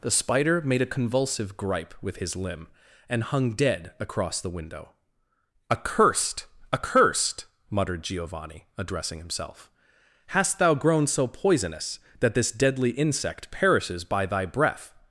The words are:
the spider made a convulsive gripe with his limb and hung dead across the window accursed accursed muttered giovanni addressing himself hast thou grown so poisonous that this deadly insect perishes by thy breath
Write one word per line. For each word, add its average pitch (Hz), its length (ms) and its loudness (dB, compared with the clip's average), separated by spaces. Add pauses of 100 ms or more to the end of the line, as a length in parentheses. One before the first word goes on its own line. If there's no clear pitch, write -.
the 117 100 -2
spider 151 500 2
made 131 200 2
a 131 60 4
convulsive 120 680 -2
gripe 92 460 -4
with 95 160 -6
his 90 180 -6
limb 87 320 -8 (400)
and 117 160 -2
hung 131 300 0
dead 104 460 -2
across - 420 -4
the 92 80 -8
window 80 440 -12 (760)
accursed - 760 2 (260)
accursed - 720 2 (240)
muttered 92 340 -2
giovanni 80 640 -8 (100)
addressing 87 420 -6
himself 82 500 -10 (580)
hast - 320 0
thou 170 140 6
grown 151 340 4
so 135 200 0
poisonous 104 720 0 (200)
that 117 140 4
this 117 180 2
deadly 131 400 2
insect 135 600 -2
perishes 98 520 2
by 98 220 0
thy 95 200 -2
breath - 480 -2 (160)